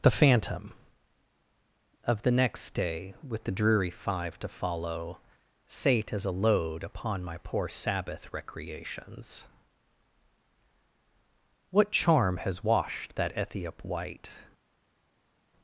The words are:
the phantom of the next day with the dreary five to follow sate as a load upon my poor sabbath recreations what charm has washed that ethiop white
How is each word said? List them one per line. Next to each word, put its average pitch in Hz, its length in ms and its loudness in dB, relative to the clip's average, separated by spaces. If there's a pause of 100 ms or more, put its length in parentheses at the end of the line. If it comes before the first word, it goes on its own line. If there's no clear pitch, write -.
the 127 80 10
phantom 123 600 4 (1300)
of 113 180 0
the 123 80 4
next 127 400 2
day 90 500 -4
with 123 220 -8
the - 80 -2
dreary 101 400 4
five 87 480 -6
to - 80 -8
follow 85 720 -4 (480)
sate 123 440 2
as 104 140 -2
a 98 60 0
load 90 520 0
upon 92 400 -4
my 85 200 -8
poor 95 240 -4
sabbath 90 680 -4
recreations - 1120 -8 (2250)
what 196 220 4
charm 107 460 4
has 92 260 -4
washed - 520 0
that 87 200 -2
ethiop 90 500 -6
white 87 640 -8 (1160)